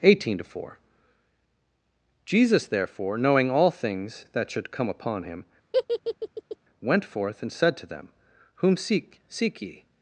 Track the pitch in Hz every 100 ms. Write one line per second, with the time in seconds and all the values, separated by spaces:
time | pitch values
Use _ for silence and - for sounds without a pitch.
0 | 185 196 127 92 85 - - - _ _
1 | _ _ _ _ _ _ _ _ _ _
2 | _ _ - 208 247 208 - 104 92 -
3 | 98 110 135 139 131 135 175 - 113 95
4 | 101 - - 120 107 113 - - 117 -
5 | 117 104 82 82 - _ _ 508 - 466
6 | - - 440 - _ - _ _ 110 190
7 | - 107 101 107 117 - 165 143 82 78
8 | - _ _ _ _ _ 185 180 - 101
9 | - _ _ - 226 - 92 76 _ _